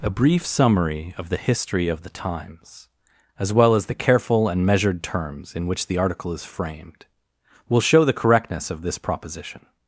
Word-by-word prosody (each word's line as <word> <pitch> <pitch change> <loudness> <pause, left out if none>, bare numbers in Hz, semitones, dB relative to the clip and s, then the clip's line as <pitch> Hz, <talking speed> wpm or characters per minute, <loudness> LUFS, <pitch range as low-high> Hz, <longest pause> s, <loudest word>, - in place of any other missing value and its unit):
A 105 - -1
brief 145 - +2
summary 90 - +1
of 95 - -9
the - - -3
history 95 -8 -1
of 80 0 -5
the 95 - -14
times, 85 -3 -11 0.5
as 100 +1 -3
well 115 0 +6
as 105 - 0
the - - -5
careful 115 -3 +3
and 90 -2 -1
measured 100 -3 +2
terms 75 -4 -7
in 85 +1 -5
which 90 - -2
the 90 - -3
article 90 -1 -2
is 80 - -8
framed 80 -1 -10 0.6
will 120 0 +3
show 160 +6 +6
the 130 - 0
correctness 115 -7 +2
of 80 - -9
this 85 0 -4
proposition. - - -8
95 Hz, 180 wpm, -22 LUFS, 85-115 Hz, 0.6 s, well